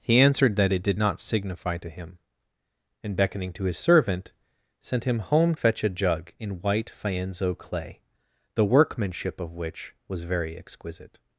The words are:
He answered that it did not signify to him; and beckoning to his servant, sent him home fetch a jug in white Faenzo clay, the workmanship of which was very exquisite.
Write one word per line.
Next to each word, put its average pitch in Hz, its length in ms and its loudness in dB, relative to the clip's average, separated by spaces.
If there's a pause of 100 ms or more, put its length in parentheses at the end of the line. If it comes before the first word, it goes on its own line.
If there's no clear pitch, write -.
He 117 180 4
answered 135 360 4
that 98 180 4
it 92 100 -2
did 101 160 0
not 104 220 0
signify 92 580 -4
to - 120 -10
him; 85 300 -14 (840)
and 104 120 -4
beckoning 95 380 0
to - 120 -4
his 90 120 0
servant, 104 540 4 (500)
sent 123 220 -4
him 120 160 0
home 160 340 2
fetch - 300 0
a 107 60 0
jug 87 500 -2
in 98 220 -6
white 104 280 -2
Faenzo 92 680 -2
clay, - 460 -8 (540)
the 110 100 4
workmanship 101 760 0
of 85 160 -8
which 82 380 -8 (140)
was 87 160 -6
very 85 340 -4
exquisite. - 640 -16 (200)